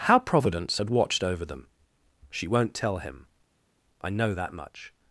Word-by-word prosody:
How 240 +4 +10
Providence 140 - +1
had 105 +1 -2
watched 120 -5 +3
over 90 -2 -2
them! 70 -6 -11 0.6
"She - - -5
won't 120 -1 +2
tell 100 -5 -2
him. - - -13 0.7
I 90 - -4
know 105 0 0
that 90 -1 -5
much." - - -14
100 Hz, 165 wpm, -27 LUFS, 90-120 Hz, 0.7 s, How